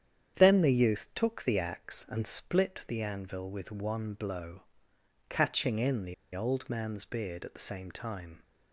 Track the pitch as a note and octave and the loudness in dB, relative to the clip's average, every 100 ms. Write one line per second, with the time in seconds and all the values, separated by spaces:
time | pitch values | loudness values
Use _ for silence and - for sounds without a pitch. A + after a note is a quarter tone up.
0 | _ _ _ - F#3+ G3 D#3+ B2 A#2+ G#2+ | _ _ _ 8 8 10 6 6 4 4
1 | - - A3+ - - G2+ F2 F2+ - - | -4 -2 -2 0 0 0 0 -6 -10 -10
2 | - A2 G#2+ - - F3+ F#3 - - A2+ | -6 -4 0 0 2 0 0 -6 -8 -4
3 | G#2+ G2 F#2 F#2 F#2 G2 F#2 G#2 G#2 A2 | -4 -6 -6 -8 -6 -8 -8 -6 -4 -4
4 | G#2+ G2+ G#2 F#2 E2 F2 _ _ _ _ | -6 -6 -6 -6 -8 -14 _ _ _ _
5 | _ _ _ - D#3 - C3+ A2 C3 B2 | _ _ _ 0 0 2 -2 0 0 -2
6 | F2+ F2+ _ F2+ A#2 C3 - A#2 A2 G#2 | -4 -10 _ -4 -2 -4 -4 -4 -4 -6
7 | - A#2 G2+ F2 - - - F#2+ F#2 - | -6 -6 -4 -6 -10 -6 -4 -4 -8 -8
8 | A#2 G2 E2+ D#2+ _ _ _ | -8 -8 -10 -16 _ _ _